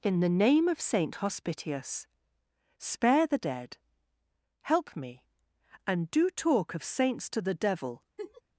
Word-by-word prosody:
In 195 -5 +2
the 175 0 +3
name 245 - +5
of 340 -3 -1
Saint 180 -9 0
Hospitius, 165 - -5 0.7
spare 270 +7 +3
the 290 -2 +1
dead!"" 125 - -7 0.8
Help 325 - 0
me, 125 -4 -12 0.6
and 175 -4 -1
do 335 - +3
talk 285 - +1
of 165 - -6
saints 260 -2 -1
to 225 - -3
the 190 0 -1
devil 160 - -3
200 Hz, 135 wpm, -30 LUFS, -, 0.8 s, name